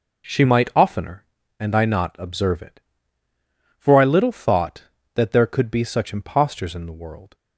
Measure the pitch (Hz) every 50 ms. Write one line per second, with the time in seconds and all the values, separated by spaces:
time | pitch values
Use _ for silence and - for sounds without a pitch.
0 | _ _ _ _ _ - - - 139 127 123 120 123 - _ 147 185 185 - -
1 | 82 - 92 98 _ _ _ _ _ _ _ _ 107 104 104 107 113 113 107 92
2 | 87 82 _ - 90 90 85 - 98 95 87 82 - - _ _ _ _ _ _
3 | _ _ _ _ _ _ _ _ _ _ _ _ _ _ _ _ _ 143 143 139
4 | 135 135 147 185 233 254 220 - - - 101 90 85 82 _ - _ _ _ _
5 | _ _ _ - 117 104 - 120 120 113 - - 120 113 - 117 117 - - 120
6 | 107 - - 101 - - - 143 147 139 - - 95 85 85 87 85 82 80 82
7 | 85 80 73 - - _ _ _ _ _ _